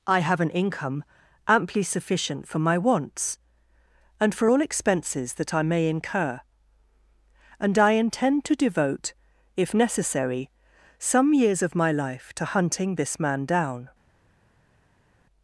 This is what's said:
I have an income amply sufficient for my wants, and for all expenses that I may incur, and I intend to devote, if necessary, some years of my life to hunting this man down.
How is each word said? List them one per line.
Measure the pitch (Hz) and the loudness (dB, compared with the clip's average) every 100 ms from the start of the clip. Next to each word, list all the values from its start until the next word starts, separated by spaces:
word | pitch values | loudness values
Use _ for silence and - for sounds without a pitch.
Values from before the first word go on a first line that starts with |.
| - | 2
I | 185 | 0
have | 160 175 | 2 0
an | 160 | 0
income | 175 196 - 139 139 - _ _ _ - | 0 -2 -2 -6 -6 -8 _ _ _ 2
amply | 220 180 214 | 2 2 -2
sufficient | 190 185 - 185 - 143 - | -2 -4 -2 -4 -2 -8 -6
for | 160 | -2
my | 160 175 | 2 2
wants, | 226 214 131 - - - _ _ _ _ _ _ _ _ | 2 0 -2 -8 -8 -8 _ _ _ _ _ _ _ _
and | 214 | -2
for | - 226 | 2 2
all | 262 | 2
expenses | 320 - - 180 - 143 123 | 0 -2 0 0 -2 -6 -6
that | - 156 | -6 -4
I | 160 | 0
may | 160 170 160 | 0 0 0
incur, | 160 - 202 151 123 _ _ _ _ _ _ _ _ _ _ _ - | -2 -4 -4 -2 -6 _ _ _ _ _ _ _ _ _ _ _ -4
and | 202 196 | 0 4
I | 208 | 4
intend | 220 226 - 262 285 | 4 0 0 0 0
to | - | 0
devote, | 302 254 165 139 - - _ _ _ _ - | 0 2 2 -2 -2 -10 _ _ _ _ -4
if | 180 | 0
necessary, | 214 240 - 170 143 131 127 135 _ _ _ _ _ | 2 2 0 -2 -2 -2 -4 -8 _ _ _ _ _
some | - 254 277 | 0 4 6
years | 294 226 190 | 6 4 2
of | 180 | 0
my | 175 160 | 2 2
life | 147 135 127 - | 0 -2 -8 -14
to | - | -8
hunting | 160 202 175 - 190 | -2 0 0 -2 -4
this | 175 139 - | -2 -4 -2
man | 151 139 | -2 -2
down. | 135 175 151 123 123 _ _ _ _ _ _ _ _ _ _ _ _ _ _ _ | 0 0 0 -6 -12 _ _ _ _ _ _ _ _ _ _ _ _ _ _ _